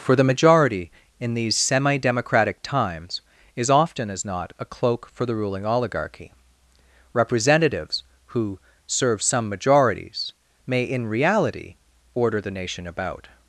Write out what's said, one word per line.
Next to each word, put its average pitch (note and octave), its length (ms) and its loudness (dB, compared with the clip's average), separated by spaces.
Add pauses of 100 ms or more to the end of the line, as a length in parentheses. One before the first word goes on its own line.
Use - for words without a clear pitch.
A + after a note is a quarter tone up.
For C3 140 4
the C3+ 80 4
majority C3 640 4 (300)
in A#2+ 160 -4
these A2+ 200 -2
semi C#3 420 0
democratic B2 640 0
times F2+ 580 -4 (340)
is B2 140 -2
often C#3 400 2
as G2 160 -8
not F2+ 320 -6
a - 80 -8
cloak - 480 -4
for B2 140 -4
the A#2 80 -2
ruling G2+ 280 -4
oligarchy. G#2+ 720 -4 (800)
Representatives A#2+ 880 0 (240)
who G#2 320 -4 (280)
"serve" A#2 340 0
some A#2 260 0
majorities G#2 840 2 (320)
may B2+ 180 -2
in B2 220 -4
reality A2 720 -2 (380)
order A2+ 260 0
the G2+ 100 -6
nation F2+ 380 -8
about. F2 400 -8 (200)